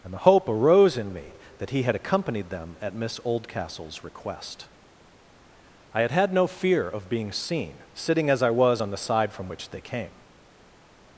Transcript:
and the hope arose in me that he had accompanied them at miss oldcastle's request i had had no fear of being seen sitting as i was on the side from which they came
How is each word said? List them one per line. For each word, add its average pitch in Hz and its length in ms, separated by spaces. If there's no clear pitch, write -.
and 90 100
the 92 60
hope 185 300
arose 156 480
in 101 160
me 85 200
that 101 100
he 135 140
had 120 120
accompanied 113 540
them 85 320
at 98 140
miss 113 280
oldcastle's 95 800
request - 640
i 110 80
had 117 100
had 185 220
no 185 140
fear 180 400
of 95 220
being 110 220
seen - 520
sitting 156 360
as 131 120
i 123 80
was 120 320
on 104 120
the 98 60
side 110 360
from 92 160
which - 240
they 101 100
came - 360